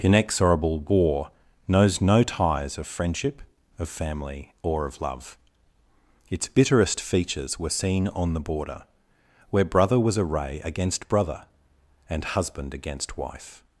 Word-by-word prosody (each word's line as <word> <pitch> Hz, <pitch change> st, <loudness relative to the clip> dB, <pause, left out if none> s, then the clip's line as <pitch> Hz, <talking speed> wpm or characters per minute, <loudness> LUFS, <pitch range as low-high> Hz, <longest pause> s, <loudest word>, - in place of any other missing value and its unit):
Inexorable 90 Hz, -6 st, +4 dB
war 75 Hz, -3 st, +2 dB, 0.4 s
knows 95 Hz, -1 st, +5 dB
no 105 Hz, +5 st, +7 dB
ties 80 Hz, -, -1 dB
of -, -, -8 dB
friendship, 90 Hz, -, -3 dB, 0.4 s
of -, -, -6 dB
family, 70 Hz, -3 st, -8 dB
or 80 Hz, -2 st, -1 dB
of -, -, -14 dB
love. 65 Hz, -1 st, -8 dB, 0.9 s
Its -, -, -3 dB
bitterest 130 Hz, -6 st, +5 dB
features 85 Hz, -7 st, -2 dB
were -, -, -4 dB
seen 95 Hz, 0 st, +1 dB
on 90 Hz, -4 st, -2 dB
the 80 Hz, -, -2 dB
border, 75 Hz, -1 st, -7 dB, 0.7 s
where 100 Hz, -, +4 dB
brother 95 Hz, +7 st, +4 dB
was 115 Hz, -3 st, +2 dB
array 75 Hz, -6 st, -2 dB
against 90 Hz, +3 st, -3 dB
brother, 100 Hz, -9 st, 0 dB, 0.7 s
and -, -, -4 dB
husband 70 Hz, -1 st, -4 dB
against 70 Hz, +1 st, -7 dB
wife. -, -, -11 dB
85 Hz, 130 wpm, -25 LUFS, 75-100 Hz, 0.9 s, no